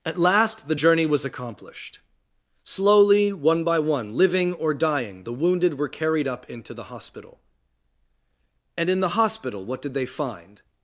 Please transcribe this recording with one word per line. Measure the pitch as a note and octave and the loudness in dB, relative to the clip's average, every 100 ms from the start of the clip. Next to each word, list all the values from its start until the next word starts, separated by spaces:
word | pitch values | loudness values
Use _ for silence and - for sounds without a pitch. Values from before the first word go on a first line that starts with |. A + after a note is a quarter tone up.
At | - E3+ | -6 0
last | F3 G3+ A3+ - C#3 | 2 4 2 0 -4
the | |
journey | D3+ D#3+ E3 D#3+ | 2 4 4 2
was | D3 C3+ | 0 0
accomplished; | - A#2+ A2+ F#2+ - - - _ _ _ _ _ _ | -6 -10 -12 -16 -16 -18 -18 _ _ _ _ _ _
slowly, | - - G3 G#3 G3+ G#3 G3+ | -4 2 4 6 8 6 4
one | F#3+ D3 E3 | 2 2 2
by | E3 E3 | 2 0
one, | D3+ C#3+ G#2+ | 2 0 -2
living | A#2 F#3 F3+ F3+ | 2 2 2 0
or | F3 D#3 | 0 -2
dying, | C#3 D#3+ C#3+ A2 F#2 | 0 0 0 -4 -10
the | F#2+ | -10
wounded | B2 E3+ F3+ F3 C#3 | -2 0 2 0 0
were | C#3+ | -6
carried | - D#3+ D#3+ C#3 | -2 -2 0 -2
up | B2 - | -6 -10
into | A#2+ - | -14 -12
the | A2+ | -12
hospital. | G#2 A#2+ - - - - _ _ _ _ _ _ _ _ _ _ _ _ _ - | -12 -12 -12 -12 -18 -20 _ _ _ _ _ _ _ _ _ _ _ _ _ -6
And | E3+ | -2
in | F#3 | 0
the | F#3 | 0
hospital | G3 A3 - C3 G2+ G2 | 0 0 0 -4 -8 -8
what | B2+ | -6
did | C#3+ | -4
they | C3+ B2+ | -4 -6
find? | - C#3 F#2 F2 G#2 _ _ | -4 -6 -8 -16 -20 _ _